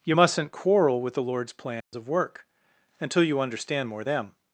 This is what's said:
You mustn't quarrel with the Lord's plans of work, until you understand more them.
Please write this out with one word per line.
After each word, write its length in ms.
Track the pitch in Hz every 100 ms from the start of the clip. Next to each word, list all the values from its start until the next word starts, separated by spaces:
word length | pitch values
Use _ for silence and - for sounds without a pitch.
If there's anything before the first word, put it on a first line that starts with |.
You 120 | -
mustn't 400 | 156 175 - 147
quarrel 480 | - 180 202 156 123
with 140 | 123
the 80 | 131
Lord's 280 | 123 123 120
plans 460 | - 131 117 _
of 120 | 120 113
work, 380 | 170 156 - _ _ _ _ _ _
until 240 | 147 175
you 160 | 165 139
understand 500 | 131 113 - 143 123
more 140 | 107
them. 340 | 113 147 101 _ _